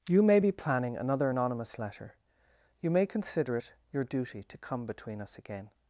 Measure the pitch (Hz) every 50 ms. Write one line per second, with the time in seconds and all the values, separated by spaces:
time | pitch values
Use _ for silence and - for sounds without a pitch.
0 | _ - 175 196 214 208 208 208 196 202 190 - - 156 131 127 127 123 120 -
1 | 120 131 139 135 147 135 127 127 123 123 123 117 117 - - - 110 104 - -
2 | 101 98 - _ _ _ _ _ _ _ _ _ _ _ _ _ - 165 170 180
3 | 196 190 - 214 196 - - 170 143 127 120 117 - - - _ _ _ - 139
4 | 131 - - 131 127 - - 104 98 _ - - - - - 123 120 113 110 -
5 | - 113 107 104 101 - - - - - 104 98 98 107 _ _ _